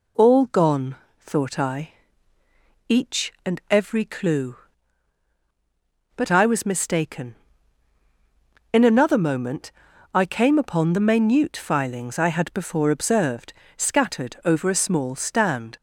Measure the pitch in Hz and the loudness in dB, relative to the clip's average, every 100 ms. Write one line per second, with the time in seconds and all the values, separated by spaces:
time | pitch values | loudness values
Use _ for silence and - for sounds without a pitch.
0 | _ - 226 262 262 196 160 143 131 135 | _ 4 6 6 2 2 2 2 -4 -10
1 | _ _ - 156 131 - 135 135 156 _ | _ _ -4 -2 -2 -4 -4 -4 -10 _
2 | _ _ _ _ _ _ _ _ _ 233 | _ _ _ _ _ _ _ _ _ 0
3 | - - - _ - 175 _ 202 190 220 | 0 -8 -8 _ -8 -8 _ 0 2 -4
4 | 214 - 180 151 127 123 _ _ _ _ | -4 -4 -2 -2 -4 -12 _ _ _ _
5 | _ _ _ _ _ _ _ _ _ _ | _ _ _ _ _ _ _ _ _ _
6 | _ - 247 180 220 233 202 185 - 170 | _ -6 2 4 4 0 -2 -4 -2 -2
7 | 156 - 127 113 _ _ _ _ _ _ | -4 -8 -14 -16 _ _ _ _ _ _
8 | _ _ _ _ _ _ _ 226 240 226 | _ _ _ _ _ _ _ 4 4 4
9 | 311 269 160 131 123 151 - _ _ _ | 4 2 0 -2 -4 -8 -12 _ _ _
10 | _ 185 190 - 247 302 - 170 160 180 | _ -2 -2 0 2 2 0 0 0 2
11 | 214 226 220 269 302 - - 151 131 120 | 2 2 2 2 0 -6 -4 -2 -2 -8
12 | 120 120 170 160 165 - 170 160 151 151 | -8 -2 -2 0 -4 -6 -6 -2 0 0
13 | - 226 151 120 - - _ - - 294 | 0 0 0 -4 -12 -20 _ -8 -2 0
14 | 220 - 123 - 180 160 185 190 - 165 | 0 -4 -10 -4 0 0 0 -2 0 -2
15 | 127 131 - 226 202 127 113 113 | -2 -6 -4 0 0 -2 -8 -16